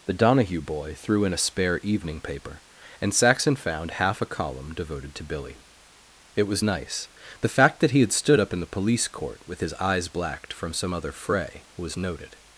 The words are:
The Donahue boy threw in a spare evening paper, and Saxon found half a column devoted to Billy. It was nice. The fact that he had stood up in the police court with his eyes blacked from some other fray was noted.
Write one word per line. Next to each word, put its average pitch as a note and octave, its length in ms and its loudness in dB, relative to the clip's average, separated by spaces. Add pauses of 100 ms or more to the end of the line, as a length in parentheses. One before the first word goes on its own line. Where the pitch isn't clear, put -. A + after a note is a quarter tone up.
The G2 80 0
Donahue G#2+ 480 4
boy D2+ 340 -6
threw G#2 280 2
in F#2+ 100 2
a F2 40 -2
spare F2+ 420 0
evening E2 420 -2
paper, C#2+ 420 -10 (360)
and G2 140 0
Saxon C3 420 4
found E2 360 -6
half F#2+ 300 0
a - 40 0
column C#2+ 480 -6
devoted D2+ 420 -8
to - 80 -10
Billy. C#2 340 -8 (760)
It G#2 80 2
was G2+ 200 0
nice. G2 480 -4 (320)
The - 80 0
fact C#3 320 6
that D#3 100 4
he C3+ 100 6
had G#2+ 120 4
stood D3 260 6
up G2+ 140 0
in F2+ 80 -2
the E2 60 -6
police A2 400 0
court - 400 -10
with - 140 -8
his D#2+ 140 -2
eyes F#2 340 0
blacked E2 440 -6
from E2 200 -6
some F2+ 200 -4
other D#2 180 -4
fray - 540 -4 (120)
was E2+ 200 -6
noted. F2 400 -6 (200)